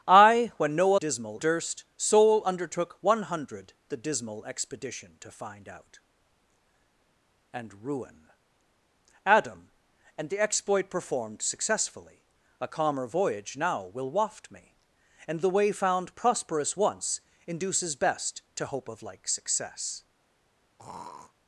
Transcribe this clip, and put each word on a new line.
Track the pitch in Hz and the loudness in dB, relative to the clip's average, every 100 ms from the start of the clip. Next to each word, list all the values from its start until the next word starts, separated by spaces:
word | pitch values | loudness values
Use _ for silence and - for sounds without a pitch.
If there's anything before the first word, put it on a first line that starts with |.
| - | 10
I, | 190 214 233 233 - | 10 10 8 0 -2
when | 151 | -2
no | 151 190 | 2 4
dismal | 196 156 120 110 | 4 2 -4 -8
durst, | 107 160 165 - - - - | -2 -2 -2 -4 -10 -14 -6
sole | - 208 220 214 | 4 6 6 4
undertook | 190 180 175 - 170 - | 0 -4 -6 -4 -6 -2
one | 185 220 | 0 0
hundred | 175 170 139 104 92 _ _ | 0 -6 -6 -12 -16 _ _
The | 131 | -8
dismal | 151 131 117 107 | -4 -4 -6 -10
expedition | 123 127 - 120 131 - 95 82 | -10 -8 -8 -8 -10 -12 -16 _
to | 110 | -20
find | - 110 101 98 | -14 -14 -14 -18
out | 87 _ - _ _ _ _ _ _ _ _ _ _ _ _ _ _ _ | -20 _ -20 _ _ _ _ _ _ _ _ _ _ _ _ _ _ _
And | 123 110 98 | -14 -12 -12
ruin | 117 143 104 - _ _ _ _ _ _ _ _ _ _ | -8 -6 -8 -16 _ _ _ _ _ _ _ _ _ _
Adam, | 190 214 123 90 87 _ _ _ _ - | 4 4 4 -16 -20 _ _ _ _ -10
and | 156 | -6
the | 196 | -2
exploit | 208 - - 196 185 | 0 0 0 0 0
performed | 180 - 139 110 107 | -6 -4 -4 -4 -6
Successfully: | - - - 214 - 104 85 _ _ _ _ _ | -6 -4 -2 -2 -2 -8 -20 _ _ _ _ _
a | 127 | -8
calmer | - 156 139 | 0 0 0
voyage | 123 165 190 104 101 131 | -2 0 0 -2 -8 -4
now | 175 135 | -4 -4
Will | 92 113 131 | -6 -8 -4
waft | 170 214 - - | -2 -2 -6 -20
me; | 196 _ _ _ _ _ _ - | -20 _ _ _ _ _ _ -8
and | 160 | 0
the | 185 | 2
way | 196 208 | 4 2
found | 185 190 185 180 | 2 0 0 -4
prosperous | - 240 240 - 156 139 175 | 0 0 0 -2 -4 -2 0
once | 202 95 - - _ _ | 0 0 -8 -8 _ _
Induces | - 170 190 - 175 143 | -10 -6 -4 -4 -4 0
best | 180 - - - _ | 0 0 -8 -10 _
to | - 151 | -10 -6
hope | 135 - | -6 -8
of | 110 | -14
like | 107 92 - | -16 -12 -6
success." | - - - 113 - - - _ _ _ _ _ _ _ _ 110 90 - 73 78 _ | -6 -2 -4 -4 -8 -10 -10 _ _ _ _ _ _ _ _ -18 -14 -14 -16 -20 _